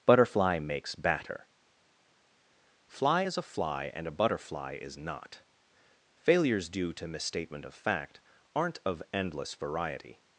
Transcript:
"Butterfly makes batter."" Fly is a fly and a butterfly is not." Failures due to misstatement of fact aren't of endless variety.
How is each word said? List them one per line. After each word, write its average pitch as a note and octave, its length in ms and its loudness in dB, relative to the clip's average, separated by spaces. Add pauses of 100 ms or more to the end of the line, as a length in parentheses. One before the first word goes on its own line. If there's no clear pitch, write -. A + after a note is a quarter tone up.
"Butterfly G#2 540 6
makes D2 360 -6
batter."" - 520 -2 (1400)
Fly E3 360 2
is F#3+ 160 -2
a F3+ 60 -2
fly C#2+ 500 -4
and E2 140 -6
a D#2+ 40 -4
butterfly D#2 720 -2
is C2+ 160 -12
not." - 440 -10 (760)
Failures B2+ 540 2
due F2 240 -2
to E2+ 140 -10
misstatement D#2+ 580 -6
of C2+ 100 -16
fact E2+ 460 -4 (340)
aren't E3 300 -2
of F2 180 -2 (100)
endless E2+ 420 -4
variety. D2 680 -6 (180)